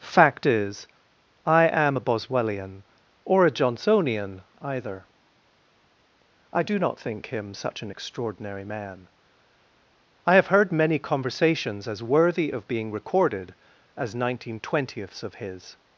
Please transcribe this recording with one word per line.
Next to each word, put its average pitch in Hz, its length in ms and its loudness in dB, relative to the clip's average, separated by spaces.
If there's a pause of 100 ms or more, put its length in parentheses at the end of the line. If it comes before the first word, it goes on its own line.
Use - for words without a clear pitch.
Fact - 440 6
is, 104 420 0 (580)
I 165 220 6
am 143 300 2
a 127 60 0
Boswellian, 104 800 -2 (420)
or 190 200 4
a 156 60 6
Johnsonian, 120 880 0 (240)
either. 110 420 -8 (1500)
I 170 120 0
do 208 160 -2
not 143 200 -2
think - 320 -8
him 104 260 -8
such - 280 -8
an 110 80 -10
extraordinary 101 800 -8
man. 98 420 -10 (1160)
I 180 100 6
have 190 120 6
heard 196 240 4
many 156 260 2
conversations 131 920 -2
as 107 160 -8
worthy 160 460 2
of 113 180 -8
being 110 240 -4
recorded 104 640 -2 (420)
as 117 180 -6
nineteen 120 460 -4
twentieths 127 640 -6
of 104 120 -10
his. 92 420 -12 (200)